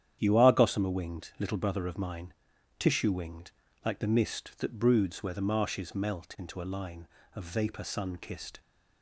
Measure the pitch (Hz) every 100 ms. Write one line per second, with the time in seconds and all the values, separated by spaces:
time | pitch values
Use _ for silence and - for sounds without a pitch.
0 | _ _ 104 110 127 123 117 - 95 92
1 | 85 82 - - 101 98 104 95 90 87
2 | 90 85 87 _ _ _ _ _ 156 -
3 | 107 90 82 82 87 _ _ _ 113 107
4 | 107 113 107 - - - 123 110 120 120
5 | 95 - 95 87 98 110 101 - 87 98
6 | 104 90 - - 87 92 90 98 92 85
7 | 85 - _ - 87 110 107 - 104 -
8 | 95 90 - 85 - - _ _ _ _